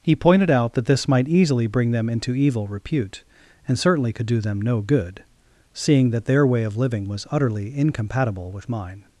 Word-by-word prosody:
He 160 - +3
pointed 180 +4 +5
out 120 -4 +2
that 130 -3 -2
this 140 -3 +2
might 130 -2 +3
easily 155 -9 +3
bring 120 +2 0
them 115 -1 -1
into 115 +1 -3
evil 130 -6 0
repute, 100 +3 -6 0.4
and 125 - 0
certainly 145 -7 +2
could 110 +2 -7
do 115 0 0
them 105 -1 -4
no 115 0 -1
good, 105 -5 -2 0.5
seeing 130 -5 +3
that 115 -2 -3
their 140 +2 +4
way 125 -3 +2
of 110 -1 -6
living 115 -6 -2
was 100 +1 -8
utterly 115 -8 -2
incompatible 115 -9 -2
with 100 0 -14
mine. 100 -4 -9
120 Hz, 195 wpm, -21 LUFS, 105-135 Hz, 0.5 s, pointed